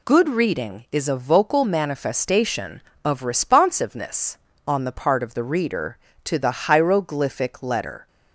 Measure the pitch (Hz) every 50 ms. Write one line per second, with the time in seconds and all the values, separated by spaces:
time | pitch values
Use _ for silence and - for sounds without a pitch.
0 | _ - 269 339 370 311 247 226 233 220 165 127 120 107 95 107 120 _ - 151
1 | 135 147 139 127 123 131 156 190 214 _ - 285 269 214 175 160 151 143 143 -
2 | - - 113 - - - 185 208 233 - - - 98 80 - - - - _ _
3 | _ 147 143 131 131 123 117 - - - - 285 359 370 - - 123 101 - 120
4 | 92 - - - - - - _ _ _ _ _ _ - 143 139 131 127 - -
5 | - 147 135 123 123 107 - 123 117 123 151 185 175 143 92 87 78 82 - _
6 | _ _ _ _ _ - 170 143 131 123 127 - - - 156 156 165 175 190 202
7 | 180 - 151 143 143 135 - - 131 127 - - - 127 123 110 80 71 - -
8 | - _ _ _ _ _